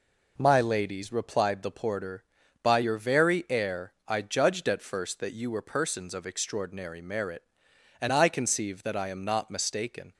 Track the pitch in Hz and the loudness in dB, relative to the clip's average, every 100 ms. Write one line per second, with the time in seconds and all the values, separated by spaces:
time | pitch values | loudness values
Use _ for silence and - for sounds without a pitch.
0 | _ _ _ - 139 135 117 107 101 98 | _ _ _ 2 6 6 4 0 0 -6
1 | 101 117 - - 104 101 98 - 117 98 | -4 -6 0 2 2 0 -6 -4 -4 -4
2 | 95 92 _ _ _ _ 117 117 117 110 | -6 -12 _ _ _ _ 4 4 4 -2
3 | 113 139 165 175 - 123 101 90 92 _ | 2 4 4 2 0 0 0 -4 -10 _
4 | - 107 104 131 156 185 127 98 - 98 | -4 -4 -2 4 4 4 -2 -2 -4 -6
5 | 90 - 101 110 120 110 - 139 160 - | -6 -6 -6 -4 -4 -4 -4 -2 -2 -4
6 | 90 92 90 - - 110 92 95 87 82 | -8 -8 -8 -6 -4 -4 -6 -8 -10 -12
7 | 87 107 98 85 _ _ _ _ _ _ | -6 -4 -4 -6 _ _ _ _ _ _
8 | 120 135 165 147 123 - 101 95 113 104 | 0 4 4 4 -2 -2 -4 -6 -6 -4
9 | 95 95 98 110 - 98 - 107 117 - | -4 -6 -2 -2 -2 -6 -4 -4 -6 -8
10 | 95 | -16